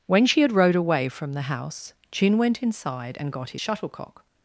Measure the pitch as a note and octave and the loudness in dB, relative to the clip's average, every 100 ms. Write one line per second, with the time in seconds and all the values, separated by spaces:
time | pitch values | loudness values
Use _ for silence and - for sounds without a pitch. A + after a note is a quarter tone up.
0 | - F#3+ B3 D#4 C#4+ G3+ F3+ F3+ E3+ D#3 | 4 4 6 4 4 6 4 4 2 0
1 | C3 - C#3+ C#3+ C3+ B2+ C#3+ - - _ | 0 -6 -8 -6 -6 -6 -8 -12 -18 _
2 | _ - G3 G#3+ A#3+ A#3 A#3+ G#3+ C#3+ B2+ | _ 0 2 4 2 0 -2 -4 -8 -6
3 | A#2+ - C#3+ C3 B2+ - - G#3+ D#3 - | -10 -8 -8 -6 -10 -8 -6 -6 -6 -10
4 | - - _ _ | -16 -18 _ _